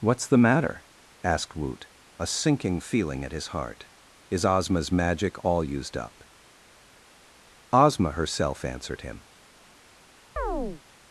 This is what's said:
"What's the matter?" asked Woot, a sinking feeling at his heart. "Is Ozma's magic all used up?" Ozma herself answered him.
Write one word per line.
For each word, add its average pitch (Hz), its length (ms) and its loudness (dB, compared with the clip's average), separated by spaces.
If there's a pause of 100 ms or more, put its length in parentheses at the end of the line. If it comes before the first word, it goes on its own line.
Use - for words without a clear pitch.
"What's 117 260 0
the 135 100 6
matter?" 123 460 4 (400)
asked 82 320 -2
Woot, 69 320 -6 (300)
a 87 80 -4
sinking 110 540 0
feeling 76 420 -2
at 67 100 -8
his 78 160 -8
heart. 64 420 -8 (420)
"Is 92 140 0
Ozma's 92 480 2
magic 87 520 0
all 87 180 2
used 69 340 -6
up?" - 280 -12 (1500)
Ozma 123 400 6
herself 76 520 -2
answered 64 380 -8
him. 60 220 -12 (1900)